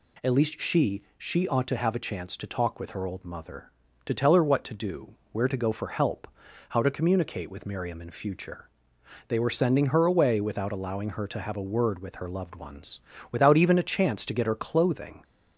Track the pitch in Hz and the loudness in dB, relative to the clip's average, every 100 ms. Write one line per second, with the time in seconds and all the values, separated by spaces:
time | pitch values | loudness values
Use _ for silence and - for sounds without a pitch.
0 | _ - 131 123 151 - - 175 120 101 | _ -4 2 2 2 -2 0 2 2 0
1 | _ _ - 170 185 131 127 120 117 113 | _ _ -2 0 2 0 0 0 0 -2
2 | - 95 90 - 104 - 120 - 92 - | -6 -6 -6 -8 -6 -2 -2 -2 -8 -6
3 | 92 92 87 85 80 71 - _ _ _ | -6 -6 -10 -10 -10 -16 -16 _ _ _
4 | - 127 139 175 151 143 - 104 104 76 | -6 2 6 6 6 2 0 -6 -6 -6
5 | - - _ 110 123 123 113 110 - - | -12 -20 _ -2 0 0 -2 -2 -6 0
6 | 135 - - _ - - - 117 131 135 | 0 0 -12 _ -20 -20 -2 0 2 2
7 | 165 190 - 98 85 95 98 98 87 82 | 2 2 0 -6 -8 -8 -8 -6 -6 -8
8 | 85 - 107 95 - - - _ _ _ | -12 -8 -8 -6 -10 -14 -18 _ _ _
9 | _ - _ 113 120 - 123 131 139 160 | _ -20 _ 0 0 2 4 4 4 4
10 | 165 180 135 110 104 104 101 101 95 98 | 4 4 4 2 0 -2 -4 -4 -4 -4
11 | 104 104 104 110 104 101 98 113 117 90 | -6 -6 -6 -6 -6 -6 -2 0 0 0
12 | 92 - 90 95 90 80 78 69 - - | -10 -10 -8 -8 -8 -12 -14 -10 -8 -10
13 | _ - - 117 139 151 170 180 - - | _ -20 -8 4 6 8 6 4 2 0
14 | 175 104 - 107 110 110 - 160 180 147 | 0 0 -4 -2 0 -2 0 2 2 0
15 | 82 - _ _ _ | -8 -16 _ _ _